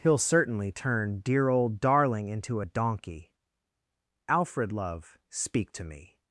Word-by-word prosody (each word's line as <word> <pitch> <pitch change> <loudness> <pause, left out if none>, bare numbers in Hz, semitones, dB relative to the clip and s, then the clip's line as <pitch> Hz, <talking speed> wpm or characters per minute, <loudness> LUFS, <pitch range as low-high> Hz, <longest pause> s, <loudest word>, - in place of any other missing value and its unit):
He'll 160 -3 +5
certainly 115 -7 +2
turn 105 -2 -2
dear 130 +6 +2
old 120 -4 +1
darling 130 -6 +3
into 110 +1 -5
a 100 - -4
donkey! 90 -4 -5 1.0
Alfred, 145 - +1
love, 85 -6 -7
speak - - -3
to - - -10
me!" 75 -3 -17
110 Hz, 135 wpm, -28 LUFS, 100-130 Hz, 1.0 s, He'll